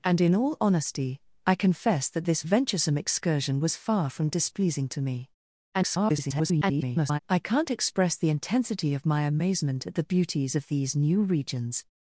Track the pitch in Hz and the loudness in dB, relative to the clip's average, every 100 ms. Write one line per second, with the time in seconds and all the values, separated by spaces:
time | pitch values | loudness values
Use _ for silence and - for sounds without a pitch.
0 | 185 175 170 190 269 311 214 175 - - | 2 4 4 4 0 0 2 2 0 -4
1 | 131 135 - _ - 185 190 170 - 143 | -4 -6 -14 _ 0 2 2 2 0 0
2 | - 165 175 160 160 208 269 170 - 143 | -2 -4 -2 -2 2 0 2 -2 0 0
3 | - - 175 151 139 135 165 - - 214 | -2 -2 0 0 0 0 -2 -2 -2 0
4 | 143 - 151 175 - - 190 143 135 - | 0 -2 -2 0 -4 0 0 0 -4 -4
5 | 135 127 131 _ _ _ _ 190 185 175 | -4 -4 -10 _ _ _ _ -2 0 0
6 | 214 151 139 139 160 165 196 143 135 123 | 0 0 -2 -2 0 2 2 0 -2 0
7 | 139 147 - 180 - 247 320 247 - - | 0 -2 0 -2 0 0 0 -2 -2 0
8 | 180 - 160 151 - 247 240 208 151 143 | 0 2 0 0 0 -2 0 -2 -2 0
9 | 156 147 147 147 180 185 143 131 - - | 0 0 0 0 0 0 -2 -4 -4 -6
10 | 160 180 175 151 135 147 - 143 135 143 | 0 0 0 -2 -2 -2 -2 -2 0 0
11 | 147 190 196 165 135 127 120 - - _ | 2 2 2 0 -2 -6 -6 -8 -12 _